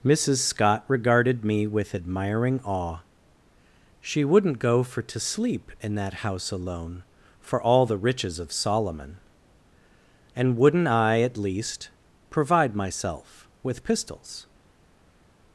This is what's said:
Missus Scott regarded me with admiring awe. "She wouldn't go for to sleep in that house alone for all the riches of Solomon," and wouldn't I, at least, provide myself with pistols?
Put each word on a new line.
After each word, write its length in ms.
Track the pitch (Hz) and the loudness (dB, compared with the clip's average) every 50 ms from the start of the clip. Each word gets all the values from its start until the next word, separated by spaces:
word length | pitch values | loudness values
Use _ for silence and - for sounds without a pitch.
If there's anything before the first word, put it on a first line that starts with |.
| - | 4
Missus 400 | 127 151 156 - 147 139 131 - | 4 2 4 2 0 0 0 0
Scott 400 | - - - 110 104 104 110 - | -4 0 2 2 2 2 2 0
regarded 580 | - 135 123 110 123 120 120 120 127 127 120 107 | -2 -2 0 2 4 4 4 4 2 0 0 0
me 220 | 107 107 104 107 | 0 0 0 0
with 260 | 107 104 107 101 - - | 0 0 -2 -2 -2 -6
admiring 640 | 95 82 87 92 95 98 101 107 113 120 127 131 127 | -8 -6 -4 -4 -2 -2 -2 0 0 0 0 -2 -2
awe. 400 | - 101 98 92 87 85 80 80 - _ _ _ _ _ _ _ _ _ _ _ _ _ _ _ _ _ _ _ | -4 -4 -4 -4 -4 -6 -8 -10 -16 _ _ _ _ _ _ _ _ _ _ _ _ _ _ _ _ _ _ _
"She 260 | - - - 151 143 | -12 -6 -2 -2 2
wouldn't 320 | 139 170 214 196 175 135 | 6 4 4 4 4 -2
go 240 | 107 - 120 120 123 | 0 2 2 2 2
for 220 | 123 127 - 123 117 | 2 0 -6 -8 -8
to 160 | - - 113 | -8 -8 -8
sleep 520 | - - - 214 233 247 175 - - - - - | -6 -6 -4 -4 -2 -2 -4 -4 -6 -14 -16 -10
in 140 | - 107 104 | -6 -4 -4
that 320 | 104 98 98 - - - | -2 -4 -4 -6 -6 -6
house 240 | 107 95 92 - - | -4 -4 -4 -6 -6
alone 540 | 104 92 90 92 87 87 85 85 87 90 - _ _ _ _ - _ _ | -6 -6 -6 -6 -6 -8 -8 -10 -12 -12 -16 _ _ _ _ -20 _ _
for 220 | - - - 120 | -8 -4 -4 0
all 240 | - 117 123 131 127 | 4 4 6 6 6
the 140 | 110 110 95 | 4 0 0
riches 400 | 98 123 131 - - 92 82 85 | 0 -2 0 0 -6 -6 -6 -8
of 120 | 85 - | -10 -8
Solomon," 680 | - - - 110 101 110 110 92 80 76 67 71 87 92 - _ _ _ _ _ _ _ _ _ _ _ _ _ _ _ _ _ _ _ _ _ _ | -6 -4 -2 0 0 0 0 -2 -6 -8 -12 -14 -18 -20 -20 _ _ _ _ _ _ _ _ _ _ _ _ _ _ _ _ _ _ _ _ _ _
and 220 | 123 127 127 123 | 0 0 0 4
wouldn't 300 | 117 131 147 147 175 175 | 6 6 6 6 4 2
I, 340 | 147 117 117 110 110 113 113 | 4 4 4 4 4 4 4
at 160 | 117 123 123 | 2 0 -2
least, 540 | 107 101 98 92 101 117 - - - - - _ _ _ _ _ _ _ _ | -4 -4 -2 -2 -4 -6 -6 -8 -10 -14 -18 _ _ _ _ _ _ _ _
provide 440 | - 160 147 135 175 170 156 123 104 | -2 -2 2 2 4 2 2 2 0
myself 720 | 104 98 92 - - - 95 80 69 - - - - - _ _ _ | -4 -4 -4 -6 -4 -4 -6 -6 -6 -12 -20 -20 -20 -20 _ _ _
with 220 | - 131 123 - - | -6 -6 -6 -4 -2
pistols? 640 | - 226 220 - - - - - - - - - _ _ _ _ _ _ _ _ _ _ _ _ _ _ _ _ _ _ _ _ _ | -2 -2 -2 -2 -8 -14 -16 -16 -18 -18 -18 -18 _ _ _ _ _ _ _ _ _ _ _ _ _ _ _ _ _ _ _ _ _